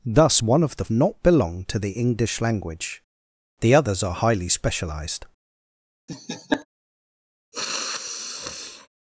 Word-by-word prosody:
Thus 130 Hz, +2 st, +6 dB
one 125 Hz, +9 st, +3 dB
of 145 Hz, -, -3 dB
the -, -, -5 dB
not 115 Hz, +6 st, +1 dB
belong 95 Hz, -, +2 dB
to 95 Hz, +5 st, -3 dB
the 100 Hz, -1 st, -5 dB
English 120 Hz, -1 st, -1 dB
language; 95 Hz, -8 st, -4 dB, 0.6 s
the 120 Hz, +5 st, +5 dB
others 105 Hz, -, +4 dB
are 105 Hz, +3 st, -2 dB
highly 95 Hz, -6 st, 0 dB
specialized. 75 Hz, -1 st, -1 dB
110 Hz, 100 wpm, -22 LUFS, 95-125 Hz, 0.6 s, Thus